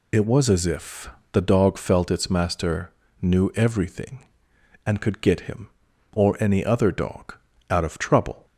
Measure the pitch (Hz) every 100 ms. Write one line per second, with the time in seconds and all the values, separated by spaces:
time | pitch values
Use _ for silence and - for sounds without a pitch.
0 | _ 110 104 135 123 92 85 73 - -
1 | - - _ 107 92 95 95 - - 92
2 | 87 92 - 90 87 - 87 82 87 _
3 | _ _ 90 92 95 - 113 113 82 -
4 | - 131 _ _ _ _ _ _ - 104
5 | 110 - 104 87 - - 101 _ _ _
6 | _ - 101 - 107 98 - 117 104 -
7 | 58 - - - _ _ _ 90 80 -
8 | - 131 101 - _